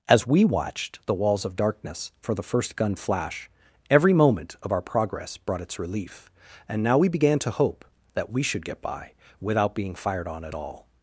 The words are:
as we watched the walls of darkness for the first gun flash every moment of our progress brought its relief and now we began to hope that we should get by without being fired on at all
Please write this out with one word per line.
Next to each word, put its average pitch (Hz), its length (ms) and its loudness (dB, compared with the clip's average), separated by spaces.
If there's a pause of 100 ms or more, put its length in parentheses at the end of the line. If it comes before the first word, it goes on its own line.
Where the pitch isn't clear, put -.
as 117 200 6
we 160 160 6
watched 92 640 -2
the 110 80 -2
walls 101 320 0
of 95 100 -4
darkness 104 560 -4 (100)
for 110 140 -2
the 82 80 -4
first - 320 -2
gun 104 200 0
flash 90 540 -6 (400)
every 156 240 6
moment 131 480 4
of 98 100 -6
our 90 100 0
progress - 560 -4
brought 90 240 -6
its - 180 -10
relief 92 500 -8 (380)
and 107 160 -4
now 120 140 4
we 175 100 4
began 151 320 2
to 120 120 -2
hope - 340 -2 (280)
that 95 180 -4
we 131 120 -2
should 87 220 -4
get - 160 -10
by - 320 -10 (260)
without 104 360 0
being 98 200 -4
fired 92 320 -4
on 80 160 -8
at 78 120 -10
all 73 340 -12 (140)